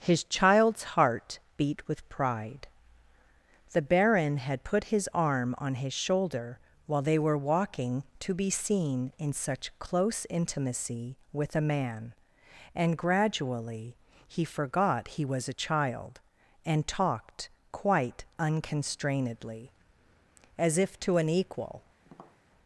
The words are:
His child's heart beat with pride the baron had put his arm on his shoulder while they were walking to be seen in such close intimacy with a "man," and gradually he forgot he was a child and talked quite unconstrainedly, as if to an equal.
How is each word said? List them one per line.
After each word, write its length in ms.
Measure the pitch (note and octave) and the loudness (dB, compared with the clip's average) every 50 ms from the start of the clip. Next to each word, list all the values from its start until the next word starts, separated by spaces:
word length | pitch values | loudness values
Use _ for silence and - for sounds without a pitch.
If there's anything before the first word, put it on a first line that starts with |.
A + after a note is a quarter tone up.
His 220 | - - F3 D#3 - | 4 2 2 2 2
child's 720 | _ - - G3 F#3+ G3+ G#3+ A3 A3+ A3 - - - - | _ 0 4 6 8 8 8 6 6 2 -2 -10 -2 4
heart 400 | F3 D3+ B2 A#2 A#2+ - - - - _ _ _ | 4 4 4 4 -2 -6 -12 -16 -16 _ _ _
beat 280 | - D3 C#3+ D3 - - | -2 0 0 0 -4 -4
with 220 | - D#3 - - | -6 -6 -6 -6
pride 600 | - - - C#3+ B2+ A#2+ A2 G#2+ A2 C3 C3+ - - _ - - - - - _ - - _ _ _ _ _ _ _ - _ _ - - | -16 -4 -2 0 0 0 -2 -6 -10 -12 -14 -18 -20 _ -20 -20 -20 -20 -20 _ -20 -20 _ _ _ _ _ _ _ -20 _ _ 0 0
the 80 | F3 | 0
baron 560 | D3 C3+ F3+ F3+ G3+ A3+ A3+ F#3 D#3 D3 D3 | 4 4 6 6 6 6 6 4 4 2 0
had 260 | C#3 B2 C#3+ C#3 B2+ _ | 0 0 -2 -4 -4 _
put 320 | - - G#3 - - A3+ | 0 0 0 2 2 0
his 140 | G#3 F#3+ - - | 0 0 0 0
arm 400 | F3 E3 D3+ C#3 B2+ B2 B2 B2+ | 2 2 2 2 2 0 -2 -2
on 160 | - - C3+ C3 | -2 -4 -4 -2
his 180 | A#2+ C3+ C3+ | -2 -4 -4
shoulder 680 | - - - - F#3 F#3 F#3+ E3+ C3+ A#2+ A#2 A#2+ B2 - - _ _ _ _ | -4 -4 0 2 2 2 2 0 -2 -6 -6 -8 -14 -16 -20 _ _ _ _
while 160 | - D3+ C#3+ | -2 -2 0
they 160 | C3+ D#3 D#3+ | 2 2 2
were 200 | D#3 D3+ D#3 D3+ | 4 4 2 2
walking 680 | D3 C#3 C#3+ D#3 F3 G3+ - - - B2+ B2 B2 C3+ D3 - _ - | 2 2 2 2 2 2 -2 -2 -4 -2 -2 -2 -4 -4 -8 _ -8
to 140 | - - F#3 | -6 -4 -2
be 160 | E3+ G3 F#3+ | -2 0 -2
seen 640 | - - - - G#3 G3 E3 D3 C3 B2+ B2+ C3 - | -2 -4 0 0 0 2 2 0 0 -2 -2 -4 -6
in 160 | - D#3 D3 C3+ | -4 -4 -4 -4
such 440 | - - - C3+ - - - - | -4 -4 -4 -4 -4 -6 -14 -12
close 480 | _ - - F#3 F3+ F#3 A3+ A3+ - - - | _ -8 -2 0 0 2 0 0 -4 -8 -4
intimacy 880 | - E3+ E3+ - - - C3+ B2+ B2 - - - A#2+ A#2 A#2 B2 C3 _ _ _ - | -2 -2 -2 -2 -2 -2 -2 -2 -2 -4 -6 -6 -6 -8 -8 -10 -12 _ _ _ -4
with 200 | C#3+ D3 - - | -4 -4 -2 0
a 60 | D#3+ | 0
"man," 540 | D3+ D3+ D3 C#3+ C3+ A#2+ A2+ A2 A2+ A#2 - _ _ _ _ _ _ - - - - - - | 0 0 0 0 -2 -4 -6 -8 -12 -14 -16 _ _ _ _ _ _ -20 -20 -20 -20 -12 -4
and 220 | - E3+ E3+ E3 | 0 0 0 0
gradually 1000 | D3 - F3 F3+ G3 G#3+ A3 - - D3+ B2+ B2 A#2 A2+ A#2 A2+ A2 A2 A#2+ - _ _ _ - - - | 0 0 2 2 4 2 2 0 -2 -4 -4 -4 -4 -6 -8 -10 -10 -12 -14 -16 _ _ _ -20 -20 -20
he 200 | _ - - E3 | _ -4 -4 -4
forgot 760 | - - - D3 C3 - F3 G3+ F#3+ C3+ A#2 - - - - | -2 -2 -4 -4 -2 0 2 2 2 2 0 -2 -6 -6 -6
he 60 | D3+ | -4
was 240 | C3 C3+ C3 A#2 - | -2 -2 -4 -4 -6
a 100 | C3 - | -6 -6
child 600 | - - D#3+ D3+ D3 C3 A#2 A#2 F#2+ - - - _ _ _ _ _ _ _ - _ | -4 0 0 0 0 0 -4 -6 -12 -14 -18 -20 _ _ _ _ _ _ _ -10 _
and 240 | E3 D#3+ D#3 D3 | 0 0 0 0
talked 640 | - - - F#3+ E3+ B2 G#2+ - - - - - - - _ _ _ | -2 0 0 0 0 0 -2 -6 -14 -14 -14 -14 -14 -16 _ _ _
quite 520 | - - - G3+ G3 D#3+ C3 A#2+ - - - - _ - | -14 -2 2 4 4 4 2 0 -6 -12 -18 -18 _ -2
unconstrainedly, 1300 | D#3+ D#3 D#3 D#3+ - - D#3 D3 C#3 - - - - C#3+ C#3 C#3 C3 A#2+ A#2 - - A2+ A2+ A2+ A#2 A#2 _ _ _ _ _ _ _ _ _ _ _ _ _ - - _ - | 0 0 0 0 -2 -2 -4 -2 -2 -4 -6 -4 -2 -2 0 0 -2 -2 -4 -8 -10 -12 -12 -12 -14 -18 _ _ _ _ _ _ _ _ _ _ _ _ _ -20 -20 _ -4
as 200 | - E3+ E3 D3+ | 0 0 2 4
if 200 | F3 G3 - - - | 2 0 0 -2 -4
to 180 | - - F3+ | -2 2 2
an 100 | E3+ D#3+ | 2 2
equal. 560 | D#3 E3 F#3 F#3 - - - A2 - - - - _ _ _ _ - - - - - _ _ _ _ _ _ _ | 4 2 2 0 -2 -6 -10 -8 -10 -10 -16 -18 _ _ _ _ -20 -20 -20 -20 -20 _ _ _ _ _ _ _